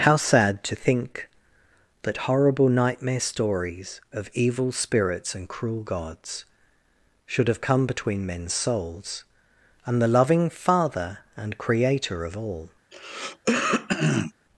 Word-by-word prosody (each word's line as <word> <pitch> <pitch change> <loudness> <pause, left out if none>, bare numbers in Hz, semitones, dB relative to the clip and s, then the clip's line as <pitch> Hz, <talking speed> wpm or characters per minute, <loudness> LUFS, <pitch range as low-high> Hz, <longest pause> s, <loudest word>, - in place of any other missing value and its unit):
How 150 +1 +8
sad 110 -10 +4
to - - -3
think 120 +2 -1 0.7
that - - -4
horrible 135 0 +5
nightmare 125 +1 +1
stories 95 -6 -3
of 105 -3 -8
evil 125 +1 +1
spirits 95 -8 0
and 90 -1 -11
cruel 115 0 -6
gods 80 -6 -8 0.8
should 130 - +1
have 115 - +1
come 130 0 +3
between 110 -6 -3
men's 85 -1 -6
souls 100 -7 -3 0.6
and 120 -1 +1
the 115 - +5
loving 160 +8 +5
Father 155 - 0 0.2
and 105 -1 -7
Creator 120 -7 +1
of 85 - -9
all! 100 -7 -8
115 Hz, 115 wpm, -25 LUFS, 95-130 Hz, 0.8 s, How